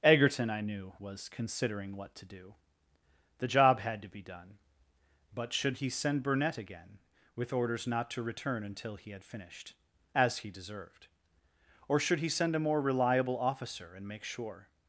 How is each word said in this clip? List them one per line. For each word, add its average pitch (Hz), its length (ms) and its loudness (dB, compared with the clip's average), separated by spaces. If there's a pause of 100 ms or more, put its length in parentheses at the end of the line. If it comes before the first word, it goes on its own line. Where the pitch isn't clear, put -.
Egerton, 139 460 8
I 107 120 -2
knew, 101 380 -6
was 98 300 -10
considering 104 640 -4
what 98 200 -12
to - 100 -16
do. 92 300 -16 (840)
The 127 100 -2
job 131 340 8
had 107 200 -4
to 101 80 -14
be 98 140 -14
done. 90 320 -14 (800)
But 120 180 -6
should 135 260 -2
he 135 120 -2
send 143 340 -2
Burnett 143 340 0
again, 95 420 -14 (360)
with 120 160 -4
orders 117 340 0
not 117 260 -2
to 123 100 -6
return 117 420 -4
until 101 320 -8
he 104 140 -16
had 98 140 -14
finished, - 500 -14 (420)
as 127 220 4
he 104 120 -10
deserved, 95 580 -14 (800)
or 143 120 4
should 160 200 2
he 165 100 -2
send 165 260 0
a 156 40 2
more 151 200 2
reliable 127 580 2
officer 117 560 -4
and 98 140 -10
make 107 160 -10
sure? 104 460 -10 (180)